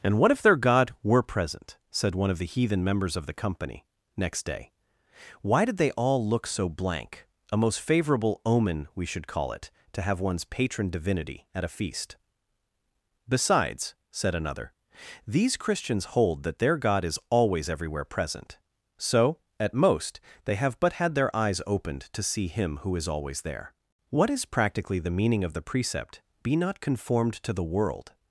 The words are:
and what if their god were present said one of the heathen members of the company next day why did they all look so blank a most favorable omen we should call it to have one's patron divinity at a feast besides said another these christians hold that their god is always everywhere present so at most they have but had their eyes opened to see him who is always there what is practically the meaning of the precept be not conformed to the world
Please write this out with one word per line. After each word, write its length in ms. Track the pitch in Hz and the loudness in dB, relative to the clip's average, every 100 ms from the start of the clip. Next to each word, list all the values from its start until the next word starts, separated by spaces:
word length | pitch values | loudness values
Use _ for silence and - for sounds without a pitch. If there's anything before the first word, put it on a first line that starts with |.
and 160 | 98 107 | 2 4
what 120 | 202 | 4
if 100 | 285 | 6
their 140 | - | 4
god 380 | 160 123 123 127 - | 6 6 4 4 -2
were 200 | 101 123 | 4 4
present 540 | - 107 82 - - - _ | 4 -2 -2 -6 -16 -20 _
said 240 | - 104 | -2 0
one 140 | 90 98 | 2 0
of 80 | 85 | 0
the 80 | |
heathen 380 | 87 127 120 98 | -2 0 2 2
members 320 | 92 98 95 | 2 0 0
of 100 | 82 | -4
the 80 | 76 | -6
company 520 | - 113 87 73 55 _ _ _ - | -6 -4 -4 -8 -10 _ _ _ -4
next 280 | 90 - | -4 -4
day 260 | - 58 - _ _ _ _ - - - | -6 -8 -12 _ _ _ _ -20 -20 -8
why 240 | - - | 2 2
did 120 | 226 190 | 2 2
they 140 | 147 | 0
all 340 | - 123 135 | 2 2 2
look 220 | 107 113 - | 2 0 -2
so 220 | - 92 | -2 -2
blank 580 | 78 92 80 55 - - _ _ | -2 -2 -2 -6 -18 -20 _ _
a 60 | 107 | 2
most 240 | 113 - | 2 0
favorable 600 | - 160 151 131 110 101 | 2 2 4 2 2 0
omen 420 | 113 117 104 78 71 | 2 4 4 0 -6
we 100 | - | -6
should 220 | 87 87 76 | -6 -6 -6
call 240 | - 65 | -4 -4
it 200 | 55 - _ _ | -6 -12 _ _
to 80 | - | -6
have 180 | 95 92 | -2 0
one's 260 | 95 87 | 0 -2
patron 440 | - - 127 - 98 | -4 -2 -2 0 -2
divinity 580 | 85 85 92 76 65 _ | -2 0 0 -2 -10 _
at 120 | 95 | -6
a 60 | 85 | -6
feast 460 | - 95 - - - _ _ _ _ _ _ _ _ _ _ - | -4 -6 -6 -12 -16 _ _ _ _ _ _ _ _ _ _ -2
besides 680 | 123 - 180 73 60 - - _ | 0 4 2 2 -6 -10 -12 _
said 240 | - 95 | -4 -2
another 400 | 85 78 67 57 _ _ - - - - | 0 -4 -6 -10 _ _ -20 -20 -16 -2
these 300 | 135 247 - | 0 0 -2
christians 560 | - 202 - 104 - | -2 -4 -2 -4 0
hold 300 | - 104 76 | 2 2 2
that 160 | 78 - | -4 0
their 180 | 127 160 | 0 2
god 280 | 117 98 | 2 0
is 140 | 85 78 _ | 0 -6 _
always 400 | 120 113 87 78 | 2 4 2 -2
everywhere 360 | 78 82 76 | -4 -4 -6
present 520 | 69 - 82 - - - _ _ _ _ | -6 -4 -4 -6 -14 -20 _ _ _ _
so 420 | - 120 123 165 _ _ | 2 4 4 2 _ _
at 140 | 107 | -2
most 460 | 123 180 82 - - - - | 4 4 4 -4 -14 -20 -10
they 100 | - | -4
have 240 | 101 135 117 | 0 -2 2
but 140 | 175 | 0
had 200 | - 170 | 2 0
their 200 | 139 135 | 2 0
eyes 260 | 110 107 90 - | 2 0 0 -2
opened 340 | 101 - 69 - | -2 -2 -8 -8
to 100 | - | -6
see 240 | 101 - 92 | -4 -2 -2
him 300 | 113 90 73 | -2 -2 -2
who 180 | 98 | -2
is 120 | 90 80 | -2 -2
always 340 | 76 71 69 | -4 -4 -8
there 320 | 80 58 - _ _ _ _ | -8 -10 -12 _ _ _ _
what 220 | 131 220 | 2 2
is 140 | 277 | 0
practically 540 | - - 107 - - 95 | -2 0 0 0 -2 -2
the 180 | 85 90 | 0 0
meaning 260 | 113 110 | 2 2
of 100 | 87 | 0
the 80 | 80 | -4
precept 600 | - 131 123 - - - _ _ | -4 -4 -4 -6 -8 -18 _ _
be 140 | 120 | -2
not 260 | 156 180 - | 0 0 -4
conformed 540 | - 127 - 120 117 - | -4 -4 0 2 2 -2
to 100 | - | -6
the 100 | 95 | -4
world 500 | 82 92 104 53 - _ _ | -2 0 0 -2 -12 _ _